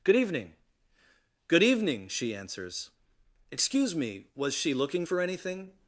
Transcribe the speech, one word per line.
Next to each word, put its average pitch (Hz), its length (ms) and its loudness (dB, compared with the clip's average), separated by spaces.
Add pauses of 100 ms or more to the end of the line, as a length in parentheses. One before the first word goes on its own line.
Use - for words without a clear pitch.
"Good 190 120 6
evening." 160 380 0 (920)
"Good 165 140 6
evening," 196 460 2
she 113 260 -4
answers. 95 560 -10 (600)
Excuse 254 440 0
me, 110 380 -4
was 139 220 -2
she 151 180 0
looking 143 320 0
for 175 160 -2
anything? 185 540 -6 (160)